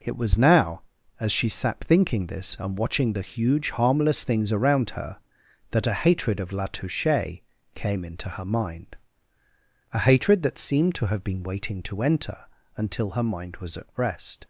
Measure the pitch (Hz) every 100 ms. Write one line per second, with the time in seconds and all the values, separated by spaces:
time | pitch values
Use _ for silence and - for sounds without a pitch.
0 | - 120 117 107 135 170 87 82 - _
1 | _ _ 110 - 113 - 123 - - 175
2 | 190 110 87 85 - - 98 95 113 -
3 | 123 101 92 - 117 147 - - 123 147
4 | 151 147 - 113 104 107 131 139 117 -
5 | 82 95 _ _ _ _ _ 113 113 101
6 | 175 175 - 95 92 98 98 - 92 -
7 | 156 139 82 87 _ _ _ - 104 101
8 | 85 82 90 - 92 113 95 82 82 -
9 | _ _ _ _ _ _ _ _ _ 110
10 | 120 131 - 202 - - - 139 175 175
11 | 98 104 101 92 92 98 - 95 - 98
12 | 131 160 - - - _ _ - 107 -
13 | 104 113 117 90 90 - 87 82 - -
14 | 120 - - -